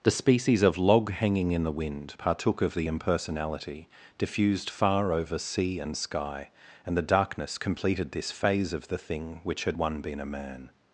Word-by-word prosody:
The 115 - +7
species 125 -1 +4
of 95 -3 +6
log 105 +3 +6
hanging 95 -2 +1
in 85 -1 +1
the 80 - 0
wind 75 -2 -6
partook - - 0
of - - +2
the 80 -1 -1
impersonality 80 -2 -3 0.3
diffused 100 -2 +1
far 100 -1 +2
over 80 0 -1
sea 90 -1 -2
and 75 -1 -6
sky, 70 -1 -5 0.3
and 90 -1 -2
the - - +3
darkness 95 +5 +1
completed 95 -1 -1
this - - -4
phase 100 -3 +1
of - - -6
the - - -3
thing 80 +1 -8
which - - -3
had - - -1
one 80 -2 -2
been 75 0 -7
a 70 - -7
man. 70 -2 -10
85 Hz, 180 wpm, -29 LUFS, 75-100 Hz, 0.3 s, The